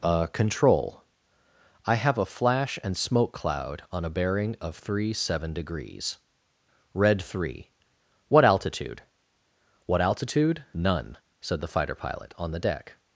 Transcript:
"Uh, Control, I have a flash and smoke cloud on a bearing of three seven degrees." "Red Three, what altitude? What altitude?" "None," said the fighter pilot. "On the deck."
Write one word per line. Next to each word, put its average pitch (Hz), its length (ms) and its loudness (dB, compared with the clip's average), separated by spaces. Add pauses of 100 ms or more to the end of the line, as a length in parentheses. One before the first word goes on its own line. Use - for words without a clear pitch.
"Uh, 82 240 2
Control, 107 760 2 (800)
I 113 100 4
have 123 220 0
a 98 80 2
flash 127 580 0
and 92 140 -4
smoke - 360 0
cloud 71 580 -6
on 90 120 -4
a 82 60 -4
bearing 95 520 -2
of 82 140 -8
three 107 380 -4
seven 80 400 -4
degrees." 76 640 -8 (760)
"Red 101 280 4
Three, 85 500 -8 (560)
what 143 180 8
altitude? 95 580 0 (840)
What 90 160 2
altitude?" 147 640 0 (100)
"None," 82 440 0 (220)
said - 220 -4
the - 60 -6
fighter 73 280 -2
pilot. - 420 -8
"On 85 140 -4
the 82 80 -6
deck." 82 380 -4 (180)